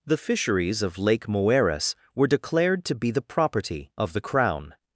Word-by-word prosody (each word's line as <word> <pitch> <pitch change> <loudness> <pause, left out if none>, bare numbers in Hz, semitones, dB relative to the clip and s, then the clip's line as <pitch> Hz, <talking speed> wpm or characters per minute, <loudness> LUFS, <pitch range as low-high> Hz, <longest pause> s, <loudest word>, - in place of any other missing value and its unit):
The 155 0 +1
fisheries 105 - 0
of 95 -2 -3
Lake 105 +4 +1
Moeris 100 - +2 0.2
were 135 +3 +4
declared 170 +6 +1
to 150 - -1
be 120 0 -2
the 140 - -1
property 110 - -2
of - - -3
the - - -3
crown. - - 0
115 Hz, 170 wpm, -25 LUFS, 100-155 Hz, 0.2 s, were